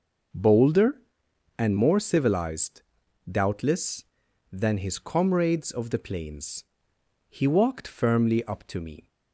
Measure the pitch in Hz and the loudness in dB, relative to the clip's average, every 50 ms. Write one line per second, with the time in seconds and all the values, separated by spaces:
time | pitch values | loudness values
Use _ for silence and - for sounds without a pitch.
0 | _ _ _ _ _ _ - 92 95 110 107 110 127 147 156 185 214 247 294 - | _ _ _ _ _ _ -12 2 4 6 8 8 6 6 6 4 4 2 0 -4
1 | _ _ _ _ _ _ _ _ _ _ _ - 117 107 101 98 113 143 185 208 | _ _ _ _ _ _ _ _ _ _ _ -2 0 0 2 4 4 4 4 2
2 | - - - 165 135 117 98 87 85 80 80 78 - - _ - _ _ _ _ | 0 0 0 2 2 2 0 0 -2 -6 -8 -8 -10 -12 _ -20 _ _ _ _
3 | _ _ _ _ _ - 90 104 98 101 104 - - 135 165 185 - - - - | _ _ _ _ _ -6 -2 0 0 0 -2 -2 -2 -2 -2 -2 -4 -10 -12 -14
4 | _ _ _ _ _ _ _ _ _ _ - 95 110 110 107 95 90 95 - - | _ _ _ _ _ _ _ _ _ _ -8 -4 -2 -2 -2 -2 -4 -6 -8 -8
5 | _ - - 160 185 190 180 175 170 165 170 160 143 - - 123 117 113 113 113 | _ -4 -2 0 0 0 0 0 0 0 -2 -2 -6 -8 -8 -8 -6 -6 -6 -8
6 | - - 98 87 80 76 76 73 - - - - _ _ _ _ _ _ _ _ | -6 -6 -8 -8 -6 -8 -12 -14 -14 -14 -14 -16 _ _ _ _ _ _ _ _
7 | _ _ _ _ _ _ _ - 135 139 151 185 220 262 262 - - - - - | _ _ _ _ _ _ _ -2 -2 0 2 2 2 0 -2 -8 -18 -20 -6 -2
8 | 127 117 117 117 117 113 113 113 113 - 101 - - - - 95 82 80 76 - | 0 2 2 2 2 2 2 0 -2 -4 -10 -10 -10 -10 -10 -8 -8 -8 -14 -16
9 | _ _ _ _ _ _ | _ _ _ _ _ _